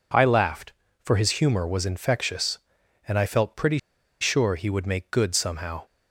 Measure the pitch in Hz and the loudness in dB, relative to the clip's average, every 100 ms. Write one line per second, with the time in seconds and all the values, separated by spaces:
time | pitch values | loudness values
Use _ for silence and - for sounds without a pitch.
0 | _ 117 131 117 90 - - _ _ _ | _ 4 6 4 2 -4 -18 _ _ _
1 | - 107 107 - 151 104 85 95 95 92 | 0 2 2 0 0 0 -2 -2 -2 -2
2 | - 120 - 90 - - _ _ _ _ | -2 -2 -4 -4 -6 -6 _ _ _ _
3 | - 104 101 117 107 - 156 151 _ _ | -2 0 2 0 0 0 -2 -2 _ _
4 | _ _ - 147 113 85 107 98 92 92 | _ _ -2 2 2 0 -2 -2 -2 -4
5 | - - 101 90 92 82 85 82 - _ | -2 0 0 0 -4 -6 -8 -10 -14 _
6 | _ | _